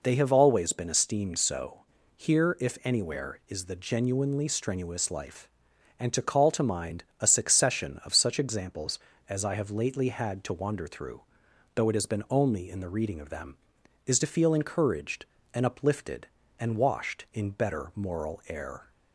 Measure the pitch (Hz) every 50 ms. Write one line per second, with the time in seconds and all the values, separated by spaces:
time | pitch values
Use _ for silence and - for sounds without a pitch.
0 | - 127 123 135 147 127 135 131 139 143 120 101 87 85 - - 87 85 82 -
1 | - - 117 104 101 95 82 - - - 71 65 65 - - - _ _ _ _
2 | _ _ _ _ - - 156 156 165 175 - - 127 123 - - - 127 127 113
3 | 95 80 73 67 67 67 - - _ _ 101 92 90 90 92 90 - - 123 117
4 | 123 127 127 131 139 139 139 139 147 147 - - - - 95 90 90 85 85 87
5 | - - 87 73 71 71 - - - _ _ _ _ _ _ _ _ _ _ _
6 | 123 123 - 131 - - - 139 143 156 - - 151 117 92 85 82 85 82 87
7 | - _ _ _ - - - - 107 - - - 143 127 - - 92 69 69 -
8 | - - - - - - - - 143 120 110 104 92 92 - 80 78 80 - -
9 | _ _ _ _ _ - 98 95 98 101 92 104 101 101 104 107 117 131 131 139
10 | 131 127 - - 120 104 95 98 - - 92 85 95 101 107 90 78 - - -
11 | - 62 - - _ _ _ _ _ _ _ _ _ _ _ - 113 110 107 107
12 | 101 - 110 104 104 - 131 139 143 135 110 92 90 92 98 95 92 87 92 110
13 | 110 107 90 78 73 71 78 76 71 67 67 _ _ _ _ _ _ - _ _
14 | _ - 127 - - - - 165 165 160 160 156 147 - - - 160 123 87 73
15 | 71 - - - - _ _ _ _ _ - 117 127 123 - - - 147 139 -
16 | - - - 58 - - _ _ _ _ _ - 117 117 113 107 127 139 - -
17 | - - - - - _ - 110 104 101 101 - 117 101 87 76 69 - _ 104
18 | 98 92 85 80 78 78 85 - _ - 85 76 69 65 - - - _ _ _
19 | _ _